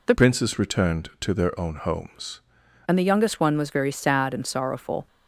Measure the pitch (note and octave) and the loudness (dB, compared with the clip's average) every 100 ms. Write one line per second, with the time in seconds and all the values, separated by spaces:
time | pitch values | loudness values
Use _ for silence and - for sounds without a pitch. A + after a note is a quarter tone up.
0 | - B3 B2+ B2+ A#2 - G2 - F2+ E2 | 2 6 6 6 -2 -2 -2 2 0 0
1 | E2 _ - F#2 F2 - E2+ D2+ E2+ E2 | -6 _ -4 0 0 0 -6 -4 -4 -4
2 | E2 - - - _ _ _ _ - F3+ | -6 -16 -16 -16 _ _ _ _ -2 0
3 | F3+ G3+ A3 - D#3 D3+ D3 D3 C#3 - | 2 2 2 2 0 0 -2 -2 -2 -2
4 | D3 C3+ C3+ B2 B2+ C3 C3 C#3 - - | 0 2 0 -4 -6 -4 -4 -6 -6 -8
5 | - _ | -8 _